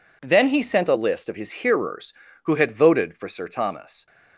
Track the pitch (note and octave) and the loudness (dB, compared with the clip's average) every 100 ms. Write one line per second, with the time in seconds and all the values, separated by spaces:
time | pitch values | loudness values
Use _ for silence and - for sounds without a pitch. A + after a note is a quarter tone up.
0 | _ _ C3 F#3 C4 C#4+ - G3+ E3 B2+ | _ _ 2 4 4 0 0 0 2 2
1 | A2 F2 - G2+ G#2 - - F#3+ F2 G1+ | 0 -2 -6 -10 -10 -4 -2 0 -2 -8
2 | - _ - - - D3+ C#3 A2 D#3+ D3 | -16 _ -20 -10 -4 0 0 6 6 6
3 | F2 - F#2+ - F2 - G#2+ D2+ G1+ - | 0 -6 -12 -10 -8 -4 -4 -4 -14 -16
4 | - _ _ | -16 _ _